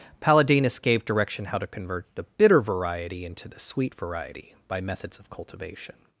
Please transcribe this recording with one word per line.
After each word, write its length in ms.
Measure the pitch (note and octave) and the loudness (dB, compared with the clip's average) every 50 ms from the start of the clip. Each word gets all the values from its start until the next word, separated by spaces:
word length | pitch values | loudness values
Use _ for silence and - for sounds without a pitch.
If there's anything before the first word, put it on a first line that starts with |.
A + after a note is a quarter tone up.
| - - - _ | -20 -20 -20 _
Palladinus 600 | - D#3+ D3+ D3+ D3 C3+ D3 C#3 C3+ B2 - - | 4 6 6 6 6 6 4 4 4 2 0 0
gave 260 | - B2 A#2 A2+ - | 2 2 2 2 0
direction 400 | - G#2+ G#2+ G#2 - - - G#2 | 0 0 0 0 -2 -4 -10 -8
how 120 | F2+ - | -6 -6
to 100 | F#2+ G2 | -6 -6
convert 380 | - - - F#2 F2 F2+ F2+ - _ _ | -8 -10 -12 -8 -6 -8 -8 -8 _ _
the 80 | - - | -12 -12
bitter 380 | _ _ - G#3 G#3+ F#3+ D3 | _ _ 4 6 8 8 6
variety 640 | A2 G#2 G2 F2+ F2+ F2 F2 F2 E2+ E2+ F#2 F2+ F2+ | 4 2 -2 -2 -2 -4 -4 -6 -8 -8 -8 -10 -10
into 220 | E2+ F2 - - | -10 -12 -12 -14
the 120 | - - - | -16 -14 -10
sweet 360 | - - - C#3 C3 B2+ - | -10 -6 -4 -4 -4 -4 -6
variety 600 | - - E2+ E2+ E2 D2 C#2 C#2+ C#2+ - _ _ _ _ | -8 -8 -8 -6 -8 -8 -10 -14 -16 -18 _ _ _ _
by 140 | _ F#2 F#2+ | _ -6 -6
methods 380 | F#2 F#2+ F#2 - - - - - | -4 -6 -8 -8 -8 -14 -14 -18
of 100 | - _ | -20 _
cultivation. 680 | - - E2+ - - F#2+ F2+ E2+ F2 - - - - _ _ _ _ _ | -14 -14 -14 -14 -14 -14 -14 -14 -14 -16 -18 -18 -20 _ _ _ _ _